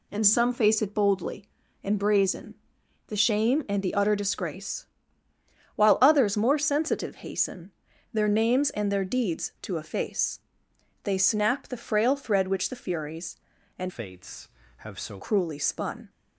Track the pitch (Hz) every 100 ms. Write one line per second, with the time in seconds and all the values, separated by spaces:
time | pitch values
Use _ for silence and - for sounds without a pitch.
0 | _ 208 214 - 240 240 214 214 196 -
1 | 202 190 180 123 - _ _ _ 190 208
2 | 202 208 196 - 214 - _ _ _ _
3 | _ 202 - 208 226 285 - 202 180 202
4 | 202 202 202 - 170 165 - - - _
5 | _ _ _ _ _ _ _ - 214 -
6 | 277 302 208 202 226 294 - 294 311 214
7 | 143 - - 170 - - 180 _ _ _
8 | _ 214 208 208 226 254 285 - 208 196
9 | 185 254 220 165 - _ - 170 156 208
10 | - - - - _ _ _ _ _ _
11 | - 190 - 208 214 - - - - 214
12 | 233 277 - 202 190 190 - 247 - 170
13 | 151 160 - - _ _ _ - 185 -
14 | 101 92 - - - _ - _ 110 98
15 | - 101 - 202 170 143 - - 190 -
16 | - _ _